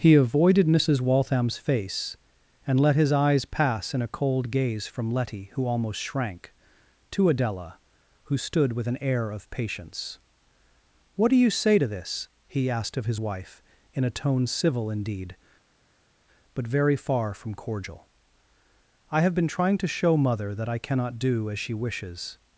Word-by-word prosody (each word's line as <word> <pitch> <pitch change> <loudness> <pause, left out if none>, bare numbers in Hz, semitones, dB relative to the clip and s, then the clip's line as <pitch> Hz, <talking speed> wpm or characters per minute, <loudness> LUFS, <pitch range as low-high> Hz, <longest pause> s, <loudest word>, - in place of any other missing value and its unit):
He 160 -3 +10
avoided 160 +8 +6
Missus 160 -3 +4
Waltham's 130 -2 +1
face, 110 - -2 0.5
and 135 -1 +2
let 145 0 +5
his 150 -1 +4
eyes 145 -2 +4
pass 130 -9 -1
in 130 - 0
a 120 - -3
cold 130 0 -1
gaze 115 -4 -1
from 115 -2 -4
Letty, 105 -6 -4
who 130 -1 -2
almost 115 -3 -2
shrank, 120 -11 -5 0.6
to 195 -3 +4
Adela, 110 - -1 0.5
who 140 - -1
stood 140 -3 +1
with 120 0 -4
an 120 +1 -1
air 125 -5 -1
of 105 -1 -10
patience. 115 -6 -6 1.0
'What 220 +4 +3
do 260 - +5
you 250 -3 +6
say 215 +1 +5
to 200 - +2
this?' 105 -7 -6 0.2
he 135 -2 -1
asked 115 -1 -3
of 130 - -3
his 115 -2 -2
wife, 100 -4 -7 0.3
in 130 - -1
a 125 - 0
tone 130 +1 0
civil 120 -5 0
indeed, 100 -3 -6 1.2
but 125 -3 -5
very 145 +3 +3
far 120 -6 -2
from 105 +1 -10
cordial. 105 -2 -9 1.0
'I 155 +1 +3
have 185 0 +4
been 170 -2 +1
trying 185 +5 +1
to 190 - -1
show 165 -2 +2
mother 110 -7 0
that 110 +2 -5
I 115 - -2
cannot 125 -1 -3
do 120 -4 0
as 105 -1 -5
she 115 - -4
wishes. 105 -6 -6
125 Hz, 165 wpm, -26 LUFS, 110-145 Hz, 1.2 s, He